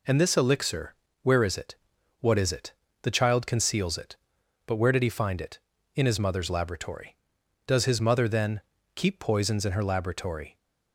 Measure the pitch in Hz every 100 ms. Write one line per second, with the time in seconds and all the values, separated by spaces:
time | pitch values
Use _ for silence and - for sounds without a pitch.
0 | - 135 180 - 123 139 - 82 76 _
1 | _ _ 131 131 104 - - - _ _
2 | _ _ 113 107 92 82 - _ _ _
3 | 120 - 123 123 - 117 - 110 90 -
4 | - - _ _ _ _ - 110 120 131
5 | 123 - 104 90 - - _ _ _ -
6 | 135 101 98 95 85 87 87 87 - 82
7 | - _ _ _ _ _ - 131 131 117
8 | 113 123 117 110 107 107 _ _ _ -
9 | 190 - - 104 104 107 101 95 98 95
10 | 90 85 95 78 73 _ _ _ _